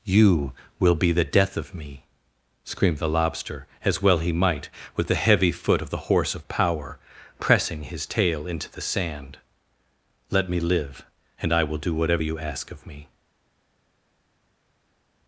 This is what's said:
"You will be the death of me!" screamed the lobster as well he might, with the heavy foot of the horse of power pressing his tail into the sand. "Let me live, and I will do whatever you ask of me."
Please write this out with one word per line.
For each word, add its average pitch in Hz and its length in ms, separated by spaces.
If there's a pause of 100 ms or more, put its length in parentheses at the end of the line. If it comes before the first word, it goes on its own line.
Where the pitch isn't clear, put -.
"You 92 500 (260)
will 87 160
be 85 160
the 82 180
death 98 280
of 80 180
me!" 71 300 (580)
screamed 87 340
the 80 100
lobster 78 600 (180)
as 95 160
well 95 160
he 82 140
might, 82 360 (280)
with 87 100
the 95 100
heavy 95 360
foot 87 280
of 76 120
the - 180
horse 90 240
of 90 140
power 78 500 (400)
pressing 90 460
his 78 240
tail 85 400
into 85 240
the - 100
sand. 73 560 (960)
"Let 95 180
me 90 100
live, 80 460 (340)
and 82 140
I 82 100
will 76 140
do 82 160
whatever 80 300
you 78 180
ask 78 320
of 80 140
me." 73 240 (2250)